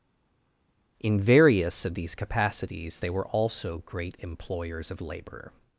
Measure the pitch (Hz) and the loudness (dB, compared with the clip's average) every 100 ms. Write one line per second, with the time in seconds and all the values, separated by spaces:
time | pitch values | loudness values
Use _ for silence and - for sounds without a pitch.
0 | _ _ _ _ _ _ _ _ _ _ | _ _ _ _ _ _ _ _ _ _
1 | 107 104 98 131 160 101 85 - - 90 | 0 2 8 8 10 6 2 0 -2 -4
2 | 85 - 104 117 104 - - 87 82 - | -6 -8 -4 0 0 -2 -8 -8 -10 -6
3 | 87 92 - 110 113 - 92 82 - 90 | -4 -4 -2 -2 -2 -2 -6 -8 -8 -8
4 | 90 - 87 80 - 90 85 82 80 92 | -8 -8 -12 -12 -8 -6 -6 -8 -8 -8
5 | 82 85 - - - _ _ | -8 -10 -12 -16 -18 _ _